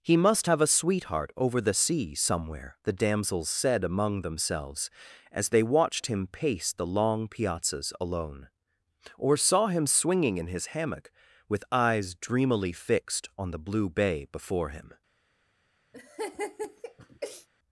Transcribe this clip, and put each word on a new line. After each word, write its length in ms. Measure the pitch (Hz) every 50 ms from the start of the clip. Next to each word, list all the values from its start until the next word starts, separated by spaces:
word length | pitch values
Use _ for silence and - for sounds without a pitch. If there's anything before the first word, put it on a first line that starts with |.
| _
"He 140 | - 170
must 300 | 165 175 202 220 - -
have 160 | 175 165 147
a 60 | 156
sweetheart 640 | 147 - - - 170 196 180 - - - 78 73 - -
over 240 | - 131 123 120 123
the 120 | 104 107
sea 420 | 95 - - - 185 160 107 80 71
somewhere," 640 | - - - 98 85 82 80 78 69 67 - - _ _
the 80 | 107
damsels 560 | 98 92 117 104 107 104 101 - 98 87 78 -
said 340 | - - - 135 123 104
among 380 | 92 85 87 98 104 107 101 98
themselves, 720 | 85 87 82 82 - - 87 78 71 69 73 - - - _ - - - - - _ -
as 160 | - - 107 -
they 140 | 117 113
watched 440 | 113 113 131 156 165 - - - -
him 200 | - 113 98 95
pace 440 | 92 - - - - 110 82 - -
the 160 | - - 90
long 420 | 85 92 104 107 110 110 110 110 104
piazzas 680 | - - 110 95 85 82 - - - 71 73 - - -
alone, 520 | 90 87 87 85 82 76 71 69 69 - _ _ _ _ _ _ _ _ _ _ - - -
or 220 | - - 135 147 143
saw 300 | - - 185 190 220 208
him 180 | 175 170 151
swinging 500 | 135 - - - 160 185 185 165 120 95
in 120 | 87 82 85
his 180 | 92 87 - - -
hammock 340 | 151 165 143 90 78 - - _ _ _ _ _ _ _ _
with 160 | 104 98 - _
eyes 420 | 123 123 120 117 113 107 98 92 90
dreamily 580 | _ - - 123 127 135 131 123 104 95 90
fixed 560 | 87 - - - 117 - _ - - - - - _ -
on 140 | 98 90
the 120 | 82 80 78
blue 240 | 101 101 110 104 92
bay 380 | 78 107 101 98 82 73 69
before 420 | - - - - - 101 90 82 71
him. 280 | 73 78 - - - _ _ _ _ _ _ _ _ _ _ _ _ _ _ _ _ _ _ _ _ 254 - - - - 427 359 - - 415 359 - - 427 - - _ - - - - - _ - - - - - - - _ _ _ _ _